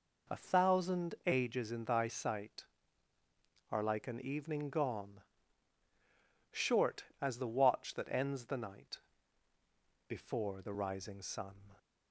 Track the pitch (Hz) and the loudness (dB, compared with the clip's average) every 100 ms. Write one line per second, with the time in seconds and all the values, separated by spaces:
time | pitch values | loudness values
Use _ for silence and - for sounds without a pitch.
0 | _ _ - - - 185 190 185 175 180 | _ _ -10 -10 2 4 6 4 2 -2
1 | 170 - 185 131 120 127 110 117 113 117 | -2 -2 0 2 0 -2 -4 -4 2 2
2 | 113 - 131 107 104 - - _ _ _ | 2 -2 -2 -2 -6 -14 -20 _ _ _
3 | _ _ _ _ _ _ _ 110 107 110 | _ _ _ _ _ _ _ -2 0 0
4 | 131 120 127 147 147 151 147 160 139 110 | -2 -6 -4 -6 -4 -4 -2 0 0 0
5 | 98 101 - _ _ _ _ _ _ _ | -6 -14 -20 _ _ _ _ _ _ _
6 | _ _ _ _ _ - - 233 131 - | _ _ _ _ _ -4 2 4 4 0
7 | - - 139 120 123 120 135 - - - | -18 -4 -2 0 -2 6 6 6 -4 -6
8 | - 127 139 135 120 131 107 101 - - | 0 0 0 -2 -4 -4 -4 -10 -16 -16
9 | _ _ _ _ _ _ _ _ _ _ | _ _ _ _ _ _ _ _ _ _
10 | _ 110 - 127 104 95 95 101 95 95 | _ -8 -2 -2 0 -2 -4 0 0 0
11 | 101 98 - - 98 98 101 98 _ _ | -6 -8 -8 -6 -6 -10 -20 -20 _ _
12 | _ | _